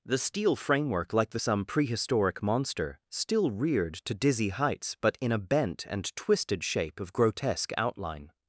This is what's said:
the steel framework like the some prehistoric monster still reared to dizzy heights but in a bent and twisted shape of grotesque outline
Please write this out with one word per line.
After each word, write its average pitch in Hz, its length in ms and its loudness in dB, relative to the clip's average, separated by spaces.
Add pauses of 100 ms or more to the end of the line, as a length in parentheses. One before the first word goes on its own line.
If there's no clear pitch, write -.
the 123 140 0
steel 196 380 2
framework 135 580 0
like 110 160 2
the 113 120 -6
some 101 240 2
prehistoric 113 760 2
monster 104 680 -2
still 208 420 0
reared 101 540 0
to 113 100 -4
dizzy 113 320 2
heights 113 540 -2
but 110 180 2
in 117 140 0
a 113 60 0
bent 104 500 0
and 101 260 -4
twisted 104 480 0
shape - 380 -4
of 92 100 -8
grotesque 117 680 0
outline 82 540 -4 (180)